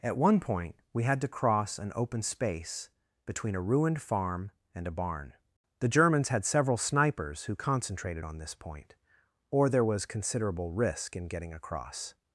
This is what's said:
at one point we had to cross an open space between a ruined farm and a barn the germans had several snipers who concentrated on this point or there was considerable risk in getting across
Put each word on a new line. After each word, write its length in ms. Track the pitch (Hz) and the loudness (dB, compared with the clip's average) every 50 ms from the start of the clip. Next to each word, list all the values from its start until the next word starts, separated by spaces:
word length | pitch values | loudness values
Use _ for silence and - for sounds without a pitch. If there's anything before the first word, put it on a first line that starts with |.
| - | -2
at 140 | 117 - | -2 0
one 220 | 123 143 196 220 190 | 4 6 6 6 4
point 380 | - - 104 90 87 82 - _ _ _ - | 4 2 -2 -2 -2 -6 -10 _ _ _ -2
we 100 | 117 117 | 0 2
had 180 | 131 139 139 | 2 2 2
to 60 | 143 | 0
cross 500 | 127 - - - 120 107 107 104 101 - | -4 -2 2 2 4 4 4 2 -2 -6
an 140 | - 104 101 - | -8 -8 -6 -2
open 280 | 110 120 - - 113 104 | -2 -4 -2 -2 -4 -4
space 680 | - - _ 131 107 85 80 82 - - - - - _ _ _ _ _ _ _ | -4 -2 _ -2 -2 -2 -4 -6 -8 -10 -10 -12 -14 _ _ _ _ _ _ _
between 300 | - - - - 110 98 | -8 -8 -4 -2 -2 -2
a 60 | 92 | 0
ruined 400 | 90 98 123 147 156 160 160 143 | 2 2 4 4 4 2 0 0
farm 500 | - - 113 98 92 92 90 87 95 98 _ _ _ _ _ | -2 -2 0 0 0 -2 -2 -4 -6 -8 _ _ _ _ _
and 140 | 90 87 | -6 -6
a 40 | 87 | -4
barn 420 | 85 90 90 87 82 76 71 64 - _ _ _ _ _ _ _ _ _ | -2 -2 -2 -2 -2 -6 -8 -12 -18 _ _ _ _ _ _ _ _ _
the 80 | 127 120 | 0 4
germans 400 | 117 147 165 170 160 147 135 - | 6 6 6 8 6 4 2 2
had 160 | 127 110 98 | 0 0 0
several 320 | - - 151 139 135 123 | 2 2 2 4 4 2
snipers 680 | 110 - - 147 143 147 151 - - 82 73 73 - - | 0 0 0 2 4 4 4 2 -2 -6 -6 -8 -8 -6
who 100 | - 104 | -6 -6
concentrated 720 | - - 143 135 127 - - 98 - - 95 85 80 | -2 0 0 0 0 -2 -4 -6 -6 -6 -6 -6 -6
on 160 | 76 78 78 80 | -6 -8 -8 -10
this 160 | 78 - - | -10 -12 -14
point 400 | _ - 85 78 71 - _ - _ _ _ _ _ _ _ _ _ _ _ | _ -12 -12 -12 -12 -14 _ -20 _ _ _ _ _ _ _ _ _ _ _
or 200 | - 139 139 139 | 2 4 4 6
there 140 | 127 127 117 | 6 4 4
was 200 | 110 107 101 - | 4 2 0 -2
considerable 680 | - - 110 101 - - 120 110 104 87 87 87 85 | -4 -6 -6 -4 -2 -2 0 0 0 -2 -2 -4 -4
risk 440 | 82 101 120 98 73 - - - - | 0 0 0 0 0 -4 -8 -8 -8
in 120 | 95 87 85 | -8 -8 -6
getting 260 | 87 85 85 85 82 | -6 -8 -8 -8 -10
across 600 | 78 - - 85 73 58 58 - - - - - _ _ _ | -12 -10 -8 -8 -8 -8 -10 -10 -12 -12 -12 -14 _ _ _